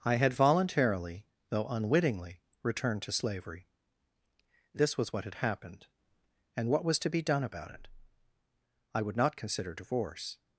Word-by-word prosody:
I 120 Hz, 0 st, +3 dB
had 130 Hz, +1 st, +4 dB
voluntarily, 125 Hz, -, +3 dB, 0.2 s
though 105 Hz, -1 st, -1 dB
unwittingly, 110 Hz, -, +1 dB, 0.2 s
returned 115 Hz, -2 st, -1 dB
to -, -, -7 dB
slavery. 90 Hz, -6 st, -3 dB, 1.1 s
This 150 Hz, 0 st, +2 dB
was 120 Hz, -6 st, -2 dB
what -, -, -4 dB
had -, -, -10 dB
happened. -, -, -4 dB, 0.7 s
And 115 Hz, 0 st, -1 dB
what 150 Hz, +4 st, +3 dB
was 160 Hz, -3 st, +4 dB
to 170 Hz, -, -1 dB
be 165 Hz, +1 st, 0 dB
done 145 Hz, -4 st, +1 dB
about 120 Hz, -, -8 dB
it? -, -, -20 dB, 1.1 s
I 110 Hz, -, +1 dB
would 105 Hz, +1 st, -5 dB
not 150 Hz, +5 st, +3 dB
consider 95 Hz, -5 st, -4 dB
divorce. 95 Hz, -, -5 dB
120 Hz, 145 wpm, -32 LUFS, 100-145 Hz, 1.1 s, had